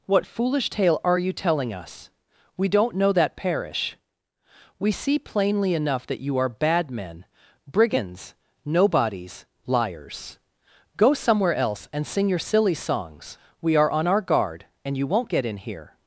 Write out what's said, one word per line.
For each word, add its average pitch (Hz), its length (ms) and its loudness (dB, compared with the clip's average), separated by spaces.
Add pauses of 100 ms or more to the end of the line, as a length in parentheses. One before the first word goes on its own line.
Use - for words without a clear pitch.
What 190 200 4
foolish 254 460 -2
tale 180 340 2
are 180 140 2
you 180 140 -2
telling 143 420 -2
us? - 360 -14 (460)
We 190 120 0
don't 202 280 2
know 196 160 2
that 175 240 2
parish. 131 600 -6 (800)
We 208 140 0
see 285 260 -2
plainly 202 560 0
enough 151 340 -2
that 135 140 -4
you 139 180 -2
are 127 100 2
bad 156 420 0
men, 90 360 -8 (400)
brigands, 135 680 0 (300)
nobodies, 135 840 0 (200)
liars. 101 720 -4 (580)
Go 254 180 6
somewhere 208 400 2
else 113 380 -2
and 147 140 -4
sing 202 220 0
your 185 100 2
silly 214 360 2
songs; 87 640 -6 (220)
we 160 160 2
are 151 140 6
on 156 180 0
our 202 140 2
guard, 110 440 0 (180)
and 139 120 -2
you 135 100 0
won't 220 240 -2
get 135 160 0
in 107 120 -4
here. 90 360 -10 (140)